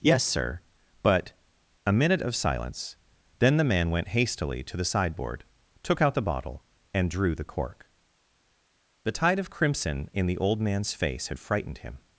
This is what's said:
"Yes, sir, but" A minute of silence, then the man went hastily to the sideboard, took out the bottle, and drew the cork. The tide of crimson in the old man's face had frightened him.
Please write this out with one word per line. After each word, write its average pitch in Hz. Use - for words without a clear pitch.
"Yes, 147
sir, 64
but" 95
A 101
minute 160
of 120
silence, 64
then 139
the 160
man 90
went 85
hastily 80
to -
the 87
sideboard, 78
took -
out 147
the 131
bottle, 69
and 90
drew 85
the 80
cork. -
The 110
tide 185
of 190
crimson 82
in 95
the 90
old 104
man's 101
face 67
had -
frightened -
him. 58